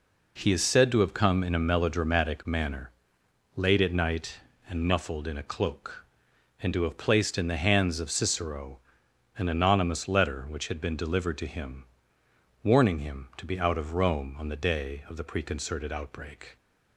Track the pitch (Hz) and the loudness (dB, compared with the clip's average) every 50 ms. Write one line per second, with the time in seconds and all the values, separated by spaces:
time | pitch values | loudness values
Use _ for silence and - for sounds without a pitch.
0 | _ _ _ _ _ _ _ - - 104 95 85 - - - 131 131 127 120 113 | _ _ _ _ _ _ _ 0 2 2 4 4 2 4 6 4 4 6 6 2
1 | 98 87 - - 110 98 90 92 90 90 85 85 82 82 87 87 85 82 82 87 | 2 2 2 2 4 4 4 4 2 0 0 0 2 2 2 2 2 0 0 -2
2 | 82 80 82 85 78 78 76 - - 82 80 82 78 73 69 67 67 - _ _ | 0 2 2 2 2 0 -4 -6 -4 -4 -2 -2 -2 -4 -6 -8 -12 -16 _ _
3 | _ _ _ _ _ _ _ _ _ _ _ - 92 92 101 98 95 87 87 87 | _ _ _ _ _ _ _ _ _ _ _ 0 2 4 4 4 4 2 2 0
4 | 85 82 82 82 - - - - - _ _ _ _ - 90 82 82 90 90 87 | 0 0 -2 -4 -6 -10 -16 -16 -20 _ _ _ _ -8 -6 -2 2 2 2 0
5 | - - 80 78 76 80 73 71 73 - - - 104 85 73 - _ - - - | 0 -6 -8 -6 -6 -6 -8 -8 -10 -12 -4 -2 -2 -2 -2 -8 _ -16 -16 -16
6 | _ _ _ _ _ _ _ _ _ _ _ _ - 95 85 92 85 80 - - | _ _ _ _ _ _ _ _ _ _ _ _ -4 -2 0 0 -2 -2 -4 -4
7 | - - 110 107 98 - - - 87 85 85 80 82 104 101 101 95 90 80 82 | 2 4 4 4 4 0 -2 -2 -2 -2 -2 0 2 4 4 4 4 2 -2 -4
8 | 82 78 - - 110 98 - - 87 80 73 69 69 67 67 - _ _ _ _ | -6 -4 -4 -2 -2 -2 -2 -4 -6 -8 -8 -10 -10 -12 -14 -18 _ _ _ _
9 | _ _ _ _ _ _ _ - 95 87 82 82 90 95 101 98 90 87 82 - | _ _ _ _ _ _ _ -4 -2 -2 2 2 4 4 4 4 2 0 -2 -4
10 | - - 95 98 92 73 67 67 67 71 76 73 - - 92 80 85 87 80 73 | -4 2 4 4 4 4 0 -6 -8 -8 -8 -8 -6 -6 -6 -4 -4 -4 -2 -2
11 | 85 80 85 92 85 87 78 - 82 73 - 85 71 65 65 67 - _ _ _ | -2 0 0 0 0 -2 -4 -4 -8 -8 -8 -8 -8 -8 -12 -14 -18 _ _ _
12 | _ _ _ _ _ _ _ _ _ _ _ _ - 101 117 139 131 101 85 76 | _ _ _ _ _ _ _ _ _ _ _ _ 2 4 6 6 6 6 2 0
13 | 71 73 69 67 69 - - - - 82 92 92 87 85 85 80 73 76 85 90 | -4 -8 -8 -10 -14 -14 -16 -16 -8 -6 -4 0 2 0 2 0 -2 -2 0 2
14 | 95 90 80 71 67 67 67 71 78 73 76 73 - 90 82 76 69 69 71 71 | 2 2 2 0 -4 -8 -10 -8 -6 -8 -6 -2 0 0 0 0 -4 -8 -10 -12
15 | - - 80 78 80 - - 85 73 - 80 71 - - 87 73 73 73 73 76 | -12 -12 -12 -10 -10 -6 -6 -6 -4 -4 -6 -6 -6 -6 -6 -6 -6 -6 -6 -8
16 | 73 - - - 73 71 69 _ - - - _ _ _ _ _ _ _ _ | -8 -10 -12 -16 -16 -16 -16 _ -20 -20 -20 _ _ _ _ _ _ _ _